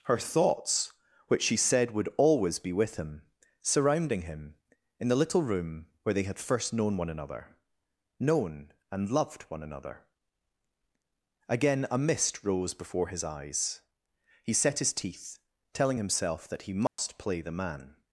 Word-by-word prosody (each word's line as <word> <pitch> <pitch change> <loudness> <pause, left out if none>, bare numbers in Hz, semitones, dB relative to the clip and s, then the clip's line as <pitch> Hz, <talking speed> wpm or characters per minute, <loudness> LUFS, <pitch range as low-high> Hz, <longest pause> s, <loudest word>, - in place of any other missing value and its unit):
Her - - +3
thoughts, - - +2 0.3
which - - +2
she - - +4
said 120 -2 +5
would 105 -1 -2
always 140 - +5
be 90 - -6
with 110 +4 0
him, 75 -3 -9 0.4
surrounding 145 - +3
him, 75 -2 -12 0.4
in 120 - -2
the 125 - +4
little 160 +5 +3
room 85 - -4 0.2
where 110 - +1
they 100 -1 +1
had 95 0 -7
first 125 -3 -1
known 105 -3 +1
one 85 -1 -3
another; 80 -1 -10 0.6
known 80 - 0 0.2
and 100 +2 -3
loved 150 +1 0
one 80 -1 -11
another. 75 -3 -13 1.4
Again 135 +3 +2
a 125 - +1
mist 150 -4 +2
rose 95 -3 -1
before 90 -1 -4
his 90 -3 -4
eyes. 75 -3 -3 0.6
He - - -2
set - - +4
his - - +4
teeth, - - -7 0.3
telling 135 -3 +1
himself 100 -5 -1
that - - -8
he - - -9
must - - -2
play 85 - -4
the 85 0 -10
man. 80 -5 -7
95 Hz, 155 wpm, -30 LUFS, 80-125 Hz, 1.4 s, said